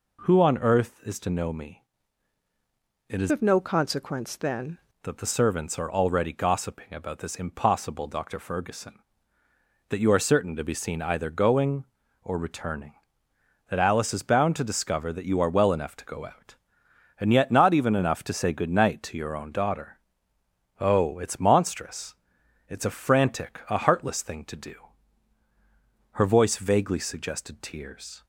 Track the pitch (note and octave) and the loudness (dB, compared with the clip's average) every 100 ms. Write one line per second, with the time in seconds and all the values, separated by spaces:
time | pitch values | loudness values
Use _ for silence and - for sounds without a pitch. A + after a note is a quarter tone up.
0 | _ _ - F#3 E3 B2 A#2 A#2+ A#2 _ | _ _ 4 6 6 4 4 4 2 _
1 | - - F#2+ F2 E2+ D#2+ D2 - _ _ | -12 -8 -4 -2 -2 -6 -12 -18 _ _
2 | _ _ _ _ _ _ _ _ _ _ | _ _ _ _ _ _ _ _ _ _
3 | _ G2 F#2+ D4+ G#3 F#3+ F#3 E3+ C#3+ C#3 | _ -4 0 2 4 2 2 -2 0 -4
4 | - C3+ A2+ - D3+ A#2 C3 E3+ _ _ | -6 -8 -8 -6 -4 -4 -8 -14 _ _
5 | - E2 G2+ - A#2 F2 D2+ - E2 F#2+ | -14 -8 -6 0 0 0 -6 -6 -4 0
6 | F#2 F2 D#2+ D#2 F2+ F2+ - - - E2 | 2 2 -2 -2 0 0 -4 -12 -16 -12
7 | E2 D#2 F2 - F2+ - A2+ F#2 - D2+ | -12 -10 -10 -8 -10 0 2 2 -4 -10
8 | D2 D#2+ D#2 D#2+ - F2 E2+ - - _ | -8 -8 -8 -12 -8 -8 -8 -14 -18 _
9 | _ _ _ _ _ _ _ _ _ G2+ | _ _ _ _ _ _ _ _ _ 2
10 | A2 G2 - D3 F2+ D#2 D2+ D#2+ - E2 | 4 4 4 2 2 -6 -4 -6 -4 -4
11 | E2 E2+ D#2+ E2 G#2 C3 C#3 C#3 - _ | -2 -2 -4 2 4 4 2 -2 -8 _
12 | _ _ - F2+ E2 - - D2+ C#2+ _ | _ _ -6 -4 -4 -8 -8 -8 -10 _
13 | _ _ _ _ _ _ _ F2+ F#2+ G#2+ | _ _ _ _ _ _ _ 0 2 2
14 | A2+ G2+ - A#2+ D#3 D3+ A#2+ - - E2 | 0 -6 0 2 2 0 -4 -4 -4 -4
15 | E2 E2+ F2 F#2 E2+ F#2 G#2 E2 C#2+ - | -4 -6 -2 0 2 4 4 2 -4 -12
16 | - - - - _ _ _ _ _ _ | -14 -12 -12 -16 _ _ _ _ _ _
17 | _ _ G#2 B2 C3+ B2 F3+ E3 A#2+ G#2 | _ _ 4 4 6 6 6 4 2 2
18 | F2 D#2+ - - F#2 D#2 E2+ F#2 A2 - | 2 -2 -4 -2 -2 -2 0 4 4 2
19 | - - D2+ D2+ D2+ F2 G2+ E2 - - | -12 -8 -8 -8 -8 -4 -4 -6 -10 -20
20 | _ _ _ _ _ _ _ _ G2 G2+ | _ _ _ _ _ _ _ _ 2 2
21 | D#2+ E2+ F2 - F#2 D3+ F3+ - - - | 2 -4 -10 0 6 6 4 -8 -14 -14
22 | - _ _ _ _ _ _ G2+ G#2 - | -16 _ _ _ _ _ _ -6 -6 -4
23 | - C3 C3 - F2 - - G#2+ - F3 | 2 4 4 -2 -12 -14 -4 2 2 2
24 | - - - D#2+ - D#2 C#2+ - - _ | -2 -8 -8 -12 -12 -14 -14 -18 -20 _
25 | _ _ _ _ _ _ _ _ _ _ | _ _ _ _ _ _ _ _ _ _
26 | _ - G2 A#2 A2 - F#2+ G2+ G2+ F2 | _ 0 4 6 6 0 2 2 2 -4
27 | - E2 D#2+ D#2 - D2+ - D#2 C2+ - | -4 -8 -8 -8 -12 -16 -12 -12 -12 -14
28 | - - | -18 -18